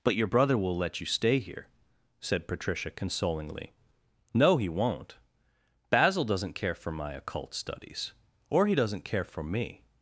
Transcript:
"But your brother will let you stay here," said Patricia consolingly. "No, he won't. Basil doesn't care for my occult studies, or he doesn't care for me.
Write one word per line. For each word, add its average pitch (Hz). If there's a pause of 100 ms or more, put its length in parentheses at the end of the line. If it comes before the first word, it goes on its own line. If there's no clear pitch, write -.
"But 110
your 110
brother 123
will 92
let 87
you 78
stay 123
here," - (520)
said -
Patricia 85
consolingly. 80 (600)
"No, 156
he 110
won't. 85 (720)
Basil 160
doesn't 95
care 90
for -
my 73
occult -
studies, - (380)
or 185
he 202
doesn't 107
care 95
for -
me. 90 (180)